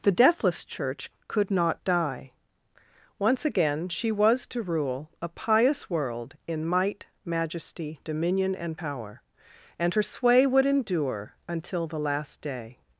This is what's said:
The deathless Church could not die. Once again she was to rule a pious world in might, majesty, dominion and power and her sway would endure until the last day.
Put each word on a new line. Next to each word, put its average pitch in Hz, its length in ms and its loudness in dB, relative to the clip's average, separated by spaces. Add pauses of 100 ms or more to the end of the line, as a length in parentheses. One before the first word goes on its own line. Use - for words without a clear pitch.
The 202 80 6
deathless 233 540 4
Church - 460 -6 (160)
could 208 240 0
not 175 320 0
die. 147 480 -2 (880)
Once 233 260 0
again 165 440 0
she 220 220 -2
was 220 360 2
to 240 140 -6
rule 151 480 -2 (120)
a 175 80 -4
pious 233 600 2
world 123 460 -4 (120)
in 160 180 -4
might, 185 420 0 (160)
majesty, 165 800 -6
dominion 180 520 0
and 165 240 -6
power 131 460 -8 (560)
and 175 160 0
her 214 100 2
sway 247 440 4
would 262 200 4
endure 151 680 0 (140)
until 170 380 -2
the 156 140 -4
last 147 420 -4
day. 123 360 -8 (220)